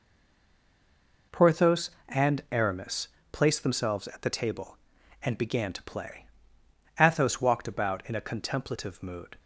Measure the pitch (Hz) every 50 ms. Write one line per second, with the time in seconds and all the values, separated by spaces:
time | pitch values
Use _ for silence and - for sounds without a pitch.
0 | _ _ _ _ _ _ _ _ _ _ _ _ _ _ _ _ _ _ _ _
1 | _ _ _ _ _ _ - - 175 170 160 - 175 170 170 170 - - - -
2 | _ - - 135 139 147 147 135 - _ - 117 110 104 92 92 92 - - -
3 | - - _ _ _ _ - - 147 151 147 - - 135 120 - 123 110 104 98
4 | - - - - - 123 - - 123 113 98 101 95 - - _ _ _ _ _
5 | _ _ - _ - 135 113 - 117 113 - 120 107 95 87 - - - - 101
6 | 90 - - - - - _ - _ _ - _ _ _ _ _ _ _ _ -
7 | 160 160 160 - 139 120 - - 131 123 117 - - 120 101 - 104 98 95 95
8 | - - 113 107 - - 120 110 - - - 135 - - 123 - - 101 90 -
9 | - 92 90 87 85 - - - _